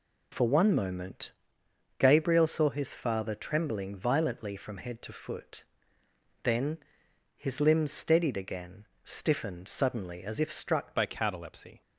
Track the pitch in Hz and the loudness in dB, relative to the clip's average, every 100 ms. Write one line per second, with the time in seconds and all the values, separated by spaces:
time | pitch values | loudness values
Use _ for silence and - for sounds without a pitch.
0 | _ _ _ - 117 143 214 147 95 92 | _ _ _ -2 2 4 4 4 0 -4
1 | 92 - - _ _ _ _ _ _ _ | -8 -10 -12 _ _ _ _ _ _ _
2 | 131 156 156 170 160 - 151 127 135 - | 6 6 6 4 4 2 0 2 -6 -4
3 | 123 110 107 104 - 151 160 104 95 98 | -2 0 -2 -6 -2 -2 0 -2 -4 -2
4 | 120 139 156 117 107 98 - 101 120 117 | 0 2 0 -2 -6 -8 -8 -8 -8 -10
5 | - - - 98 - - _ _ _ _ | -12 -12 -8 -8 -8 -20 _ _ _ _
6 | _ _ _ _ 131 117 139 160 _ _ | _ _ _ _ 0 0 0 -4 _ _
7 | _ _ _ _ 139 - 151 160 151 - | _ _ _ _ -6 4 4 4 2 -2
8 | - 165 170 101 95 92 90 92 - _ | 2 2 2 -4 -6 -8 -10 -16 -20 _
9 | - - - 147 107 87 92 - 131 117 | -10 -2 0 0 -2 -8 -10 -2 0 0
10 | 90 90 95 110 156 - - 156 - - | -6 -8 -8 -4 -4 -4 -2 -4 -2 -2
11 | 107 - 107 90 85 - 101 - _ | -2 -2 -4 -2 -10 -12 -16 -20 _